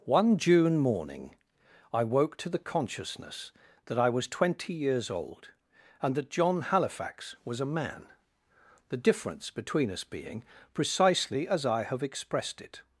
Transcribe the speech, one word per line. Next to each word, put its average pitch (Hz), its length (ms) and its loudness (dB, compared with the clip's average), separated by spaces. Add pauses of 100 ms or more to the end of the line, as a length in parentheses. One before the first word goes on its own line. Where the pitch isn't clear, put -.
One 196 320 6
June 165 420 6
morning 76 560 -2 (580)
I 117 100 2
woke 135 340 2
to - 120 -8
the 175 160 -4
consciousness - 840 -6 (340)
that 120 140 -2
I 123 100 4
was 120 180 -2
twenty - 460 -2
years 135 380 -2
old, 80 400 -8 (500)
and 131 140 0
that 143 160 -4
John 175 320 2
Halifax - 720 -2 (100)
was 120 160 -4
a 139 80 -2
man: 123 380 -4 (840)
the 131 80 -4
difference - 540 0
between 120 400 0
us 87 120 -8
being - 400 -10 (300)
precisely 185 760 2
as 165 200 0
I 113 160 2
have 127 180 -4
expressed - 600 -6
it. - 200 -18 (180)